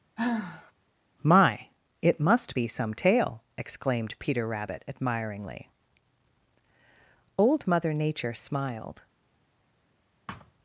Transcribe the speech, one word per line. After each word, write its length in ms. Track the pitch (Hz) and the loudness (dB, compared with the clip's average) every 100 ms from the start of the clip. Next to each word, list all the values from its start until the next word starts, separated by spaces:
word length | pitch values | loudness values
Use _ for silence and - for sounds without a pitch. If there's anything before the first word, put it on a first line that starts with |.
| _ - 240 226 180 160 - _ _ _ _ _ | _ -4 -2 0 -4 -14 -20 _ _ _ _ _
"My, 440 | 151 190 156 107 - _ _ _ | 6 8 6 2 -14 _ _ _
it 200 | 165 - | 2 2
must 340 | 156 240 - | 2 2 2
be 160 | - 117 | -4 -4
some 260 | - 110 | -2 -4
tail!" 480 | 110 180 240 160 117 _ - | 2 2 4 0 -6 _ -14
exclaimed 580 | - - 135 120 110 - | -12 -4 -2 -2 -4 -6
Peter 260 | - 123 113 | -2 -2 -2
Rabbit 380 | 110 104 90 - | -4 -6 -8 -10
admiringly. 880 | - 131 117 110 101 98 60 - _ _ _ _ _ _ _ _ _ _ _ _ _ _ _ _ - | -6 -4 -2 -4 -8 -10 -12 -16 _ _ _ _ _ _ _ _ _ _ _ _ _ _ _ _ 2
Old 280 | 220 302 - | 4 4 2
Mother 280 | 175 165 | 2 2
Nature 400 | 151 151 151 117 | 0 0 -2 -4
smiled. 680 | 120 - 143 135 113 - - _ _ _ _ _ _ _ _ _ _ _ _ - - - _ | -4 -4 -4 -4 -6 -10 -14 _ _ _ _ _ _ _ _ _ _ _ _ -18 -18 -20 _